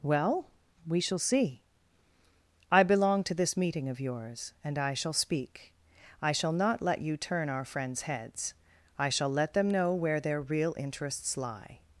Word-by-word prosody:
"Well, 180 - +2 0.4
we 170 +2 +2
shall 180 +1 0
see. 205 - +2 1.1
I 190 +2 +10
belong 200 0 +4
to 180 - -1
this 180 +1 +1
meeting 165 -6 -1
of 130 0 -7
yours, 120 -3 -7
and 145 -1 -4
I 140 0 0
shall 155 +5 -2
speak. 135 - -1 0.5
I 150 - +2
shall 160 +2 +1
not 205 +7 +2
let 175 -1 0
you 155 0 -3
turn 160 0 -2
our 135 0 -3
friends' 130 -2 -4
heads, - - -5 0.4
I 140 - +1
shall 140 +1 +2
let 150 +3 0
them 200 0 +3
know 180 -3 +2
where 165 -4 +1
their 150 -1 -2
real 155 +3 0
interests 140 +1 -4
lie. 115 -10 -8
155 Hz, 170 wpm, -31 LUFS, 135-180 Hz, 1.1 s, I